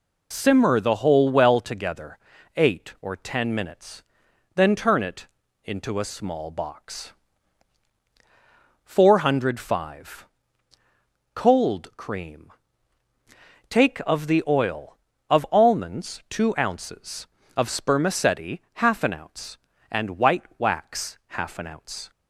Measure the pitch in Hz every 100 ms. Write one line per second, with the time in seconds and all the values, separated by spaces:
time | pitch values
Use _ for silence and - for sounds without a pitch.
0 | _ _ _ - 269 262 214 120 107 107
1 | 151 139 135 135 123 123 - 107 92 85
2 | 76 - _ - _ - 156 95 - -
3 | 95 92 - 123 117 110 87 - - -
4 | _ _ _ _ _ - 190 208 226 180
5 | 92 - - _ _ _ - 98 117 101
6 | 104 - 98 80 80 82 78 - - -
7 | - _ _ _ _ _ _ _ _ _
8 | _ _ _ _ _ _ _ _ _ -
9 | 190 208 151 135 131 123 - 95 78 73
10 | - - - _ _ _ _ _ _ _
11 | _ _ _ - 233 262 196 95 - -
12 | - 101 82 76 78 _ _ _ _ _
13 | _ _ _ _ - _ _ 226 269 -
14 | - 156 151 160 147 143 110 76 - _
15 | _ _ _ 151 - 190 233 185 87 104
16 | - - _ - 226 170 113 87 - -
17 | - - - _ _ - 120 - - 139
18 | 175 - 120 90 85 165 _ - 233 220
19 | 127 78 80 - - - _ _ _ 110
20 | 107 90 127 180 _ _ 113 80 _ -
21 | - - _ - 87 - 85 78 - -
22 | - _